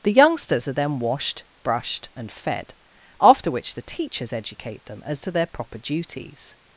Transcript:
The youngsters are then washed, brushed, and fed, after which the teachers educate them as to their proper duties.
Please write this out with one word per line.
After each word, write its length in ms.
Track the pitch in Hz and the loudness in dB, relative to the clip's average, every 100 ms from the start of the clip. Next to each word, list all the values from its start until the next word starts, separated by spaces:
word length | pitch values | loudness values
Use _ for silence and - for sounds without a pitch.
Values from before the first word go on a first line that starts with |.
The 100 | 208 | 6
youngsters 540 | 214 302 330 - 131 139 | 8 8 6 0 0 0
are 60 | |
then 260 | 131 147 139 | -2 -2 0
washed, 440 | 117 135 - - - _ | -2 0 -2 -6 -14 _
brushed, 460 | 127 117 - - - - | -2 -2 -2 -6 -8 -12
and 160 | 110 | -12
fed, 420 | - - 101 - - _ - - - | -8 -6 -6 -8 -20 _ -20 -20 6
after 300 | 220 285 175 | 8 8 2
which 240 | 123 - | -4 -4
the 80 | - | -8
teachers 520 | - - 311 - 120 | -8 -8 -6 -6 -6
educate 520 | 117 107 - 117 - | -6 -8 -12 -12 -12
them 160 | - 104 | -14 -12
as 140 | - 147 | -6 -4
to 100 | - | -2
their 160 | 170 165 | -2 -2
proper 320 | - 120 - | -6 -10 -10
duties. 800 | - 151 170 131 - 139 - - _ | -6 -6 -4 -10 -12 -12 -14 -14 _